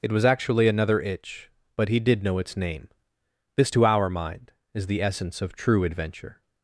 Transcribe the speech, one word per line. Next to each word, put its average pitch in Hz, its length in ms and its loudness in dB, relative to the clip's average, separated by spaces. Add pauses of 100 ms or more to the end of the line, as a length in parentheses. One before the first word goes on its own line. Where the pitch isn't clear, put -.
It 110 100 -4
was 107 140 2
actually 123 420 2
another 107 320 2
itch, - 520 -10 (240)
but 107 140 0
he 117 100 2
did 113 240 2
know 92 160 0
its - 180 -6
name. 85 320 -6 (640)
This 135 140 2
to 117 160 4
our 107 240 2
mind 82 440 -8 (200)
is 101 140 -6
the 101 140 0
essence 95 400 -4
of 92 140 -6
true 107 280 2
adventure. 82 580 -6 (220)